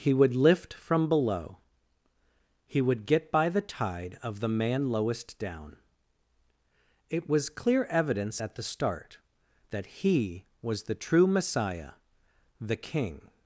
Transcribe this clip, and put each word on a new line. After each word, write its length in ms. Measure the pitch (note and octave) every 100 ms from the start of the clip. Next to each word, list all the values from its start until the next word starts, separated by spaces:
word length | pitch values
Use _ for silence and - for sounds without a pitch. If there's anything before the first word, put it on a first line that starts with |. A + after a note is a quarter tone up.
He 140 | C#3+
would 200 | C3+ C3+
lift 380 | B2 D3 F3 -
from 340 | - - E3 D#3+
below. 520 | D#3 A#2+ F#2 D#2 F#2+ _ _ _ _ _ _ _ _ _ _
He 160 | _ C#3
would 240 | B2+ A#2+
get 260 | G#2 D#3 -
by 180 | D#3 E3
the 120 | G3
tide 560 | G3 - G#2+ F2 F2+ -
of 160 | A#2 G2+
the 80 | A2+
man 420 | A2 A2+ B2+ C#3
lowest 480 | A2 A2 A#2 - -
down. 380 | G2 E2 D2 - _ _ _ _ _ _ _ _ _ _ _ _ _
It 180 | E3 D3+
was 220 | D3+ C#3
clear 320 | - A#3+ C4
evidence 580 | - E3 D#3 G#2 G#2 -
at 160 | A2
the 80 | -
start 560 | - - B2 E2 - - _ _ _ _ _
that 160 | G#2 F#2+
He 580 | - F#3+ E3+ G2+ F2 _ _
was 220 | A#2 G#2+
the 120 | -
true 320 | G#2+ - E3 F#3
Messiah, 680 | F#3+ - C3 G#2 F2 C#2+ - _ _ _ _ _ _
the 160 | G#2+ A2
King. 540 | - D#3+ G#2+ C#2+ - _